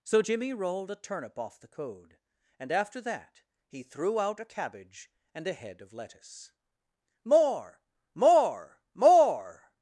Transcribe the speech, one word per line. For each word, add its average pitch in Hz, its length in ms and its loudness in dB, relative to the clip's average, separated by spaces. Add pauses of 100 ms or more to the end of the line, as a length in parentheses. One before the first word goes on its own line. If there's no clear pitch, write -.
So 220 180 2
Jimmy 226 340 -2
rolled 190 360 -6
a 202 60 -10
turnip 165 420 -12
off 110 220 -12
the 113 80 -20
code. 98 500 -14 (400)
And 131 140 -10
after 208 300 -4
that 196 420 -12 (240)
he 131 160 -14
threw 196 360 -4
out 208 200 -4
a 226 60 -14
cabbage, 101 680 -12 (240)
and 156 120 -10
a 185 60 -4
head 98 300 -14
of 98 100 -20
lettuce. - 600 -18 (720)
"More! 240 580 0 (320)
more! 196 680 2 (120)
more!" 208 800 4 (100)